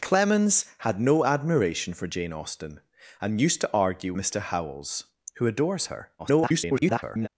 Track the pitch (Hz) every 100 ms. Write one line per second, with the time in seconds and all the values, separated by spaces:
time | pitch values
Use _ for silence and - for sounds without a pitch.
0 | - 190 202 208 208 - - - 117 98
1 | 123 156 131 143 151 160 92 82 - 85
2 | 90 90 85 80 - - 78 73 _ _
3 | - - 104 107 156 - - 104 95 92
4 | 92 90 98 104 - 87 78 69 69 -
5 | - _ - - 120 110 160 190 - -
6 | - _ 160 151 160 165 170 131 156 120
7 | - 110 110